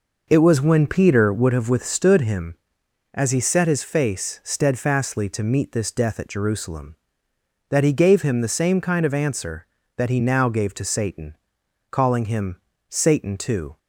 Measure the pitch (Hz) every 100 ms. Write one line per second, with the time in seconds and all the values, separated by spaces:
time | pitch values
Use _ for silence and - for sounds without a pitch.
0 | _ _ _ 165 170 147 151 160 147 -
1 | 185 127 104 101 127 123 113 123 - -
2 | 180 196 110 98 85 85 _ _ _ _
3 | _ - 135 127 - 175 170 139 - 165
4 | 123 92 - - - - 143 127 151 139
5 | 131 - 101 - 107 139 - 120 107 -
6 | 117 - - 104 104 107 - 78 73 80
7 | _ _ _ _ _ _ _ 139 143 135
8 | 175 196 143 120 117 - 170 185 180 175
9 | 156 143 147 - 82 80 _ _ _ -
10 | 120 123 117 131 127 113 101 - 101 -
11 | 101 - 76 - _ _ _ _ _ -
12 | 127 123 107 113 98 87 _ _ _ -
13 | 165 151 101 98 - 104 71 -